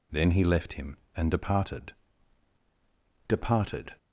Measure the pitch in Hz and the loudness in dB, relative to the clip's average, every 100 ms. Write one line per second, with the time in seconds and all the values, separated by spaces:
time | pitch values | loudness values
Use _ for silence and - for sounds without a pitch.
0 | _ 76 85 90 87 85 - - 71 71 | _ 2 4 4 4 2 0 -12 -12 -14
1 | _ - 80 85 - 98 92 62 - - | _ -2 0 0 0 0 0 -8 -14 -20
2 | _ _ _ _ _ _ _ _ _ _ | _ _ _ _ _ _ _ _ _ _
3 | _ _ - 110 - 117 98 - - - | _ _ -2 -2 2 0 0 -6 -12 -20
4 | _ | _